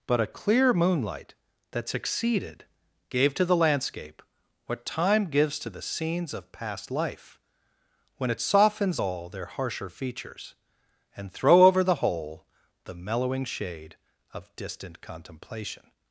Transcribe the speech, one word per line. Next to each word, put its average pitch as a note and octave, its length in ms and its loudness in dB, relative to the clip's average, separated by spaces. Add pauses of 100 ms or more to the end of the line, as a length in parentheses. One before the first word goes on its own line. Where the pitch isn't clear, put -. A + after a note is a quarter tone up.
But A#2+ 140 2
a G#2+ 60 2
clear B3 460 2
moonlight, E3 640 0 (360)
that A#2+ 180 -4
succeeded, A#2+ 760 -2 (440)
gave C3+ 260 2
to F3+ 100 4
the F3 100 4
landscape, C#3+ 680 0 (440)
what - 200 -6
time F#3+ 440 0
gives C#3+ 300 2
to A2+ 100 -6
the F2 120 -10
scenes E3 520 -4
of G2 180 -10
past A2 400 -8
life, C#3 480 -6 (760)
when B2 120 -2
it A#2 120 -2
softens G3+ 580 4
all F2+ 320 -4
their F#2 160 -6
harsher A2+ 440 -6
features, - 680 -10 (600)
and G2+ 160 -10
throw E3+ 320 8
over F#3 200 6
the F3 120 2
whole E2 520 -4 (380)
the F#2 100 -10
mellowing B2 500 -2
shade E2 500 -8 (380)
of - 220 -12
distant F#2 460 -10
contemplation. E2 920 -12 (200)